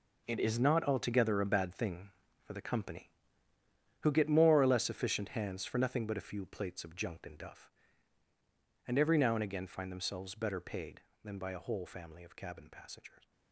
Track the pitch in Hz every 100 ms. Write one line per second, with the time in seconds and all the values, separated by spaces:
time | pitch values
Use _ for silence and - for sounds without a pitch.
0 | _ _ - 117 113 113 135 160 147 135
1 | - 120 110 101 101 101 92 - 110 87
2 | 98 _ _ _ - 98 - 117 98 82
3 | - _ _ _ _ _ _ _ _ _
4 | 156 143 156 156 165 156 131 120 - 113
5 | 117 - 101 117 101 92 - 123 127 127
6 | 110 98 - 104 92 - 95 - 82 87
7 | 101 82 82 78 87 - - _ _ _
8 | _ _ _ _ _ _ _ _ - 123
9 | 151 160 127 113 104 95 92 - 95 90
10 | - 92 95 107 107 95 - 98 80 -
11 | _ _ 107 98 95 90 - 104 90 90
12 | 82 80 87 - 92 85 73 - - -
13 | - - _ _ _